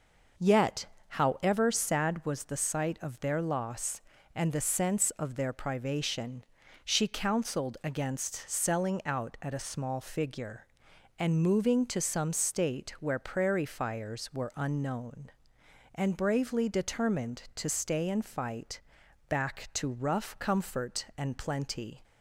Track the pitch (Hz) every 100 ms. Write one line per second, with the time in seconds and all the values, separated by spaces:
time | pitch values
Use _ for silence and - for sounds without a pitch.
0 | _ _ - _ 180 214 160 - - -
1 | - - 139 - 185 208 226 - - 151
2 | 156 170 156 143 - 143 - 156 156 160
3 | 151 120 143 151 165 139 113 120 - -
4 | - - _ - 165 147 - - 180 208
5 | - - 147 123 131 - 143 131 131 143
6 | 143 - 117 127 - _ - - - -
7 | 214 - 196 226 226 170 131 117 156 143
8 | 135 135 - - - - - 170 185 190
9 | - 135 117 - 143 135 - - 131 131
10 | - - 147 131 110 110 - _ - -
11 | - - 170 160 170 208 220 247 247 196
12 | 151 170 156 165 - - 165 131 - -
13 | 151 131 - 185 190 196 147 - 120 113
14 | 107 117 - 131 120 - 143 147 139 123
15 | 120 - 139 - - _ - - - -
16 | 190 175 190 226 247 233 226 190 - -
17 | 233 180 120 120 - - 156 - - 156
18 | 175 202 - - 120 117 - - - -
19 | - _ _ 143 135 - - - 143 120
20 | 143 180 - - - 196 - 131 123 -
21 | - - 139 123 - 139 139 - 113 135
22 | - _